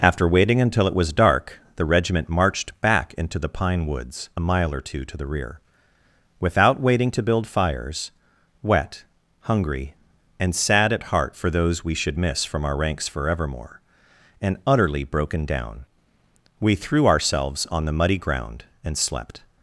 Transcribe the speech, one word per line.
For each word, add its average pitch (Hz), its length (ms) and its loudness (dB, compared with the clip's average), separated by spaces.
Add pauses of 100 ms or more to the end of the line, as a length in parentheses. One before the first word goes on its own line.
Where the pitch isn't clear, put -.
After 87 240 4
waiting 101 320 4
until 113 280 2
it 92 80 -2
was 85 180 0
dark 78 460 2 (160)
the 85 100 0
regiment 85 420 2
marched 90 540 0
back 107 380 0
into 82 180 -4
the 78 120 -4
pine 90 360 -2
woods 65 520 -8
a 85 40 -6
mile 85 320 0
or 67 80 -4
two 67 240 -8
to - 120 -14
the 69 100 -8
rear. 71 340 -6 (800)
Without 98 400 4
waiting 123 300 2
to 117 120 -4
build 113 240 0
fires, 73 640 -4 (520)
wet, 98 420 0 (380)
hungry, 73 520 -2 (440)
and 90 160 0
sad 107 380 2
at 98 120 -6
heart 80 320 -2
for - 160 -2
those 85 340 0
we 82 100 -2
should 78 260 -4
miss 85 260 -2
from 76 220 -4
our 71 100 -2
ranks 76 320 -2
forevermore, 73 760 -4 (600)
and 98 160 -2 (100)
utterly 85 360 2
broken 76 420 -2
down, 60 400 -6 (760)
we 107 160 4
threw 147 320 2
ourselves 71 640 2
on 80 140 -2
the 76 120 -2
muddy 90 200 2
ground 60 480 -6 (180)
and 76 140 -4
slept. - 460 -6 (180)